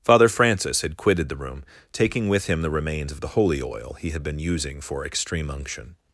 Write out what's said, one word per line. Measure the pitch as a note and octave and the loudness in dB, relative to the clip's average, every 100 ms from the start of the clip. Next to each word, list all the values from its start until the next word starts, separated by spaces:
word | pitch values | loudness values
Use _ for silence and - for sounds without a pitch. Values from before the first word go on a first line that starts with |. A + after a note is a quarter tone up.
Father | - A#2 A#2 | 8 8 8
Francis | - A#2 G2 C#2 - | 6 4 4 0 -2
had | D2+ D#2 | -4 0
quitted | G#2 F2+ C#2+ | 2 2 0
the | |
room, | C#2 C2+ C2+ - - _ | -6 -10 -12 -16 -20 _
taking | - A2+ B2 G#2 | -2 0 0 0
with | G2+ - | 0 0
him | E2 | -2
the | D#2+ | 0
remains | D#2 D#2 D#2 C#2+ | -2 -2 -4 -6
of | D2 | -8
the | - | -2
holy | - G2+ C#2+ | 2 2 2
oil | A#1+ A1 A#1+ | -4 -8 -12
he | - F2 | -8 -6
had | D#2 | -4
been | D2+ D2+ | -6 -4
using | D#2+ E2+ D2 C#2+ | -2 -2 -4 -10
for | - C#2 C#2 | -8 -8 -6
Extreme | - - E2+ D2 | -6 -4 -4 -4
Unction. | C#2 C#2 - A1+ - _ | -8 -10 -12 -14 -20 _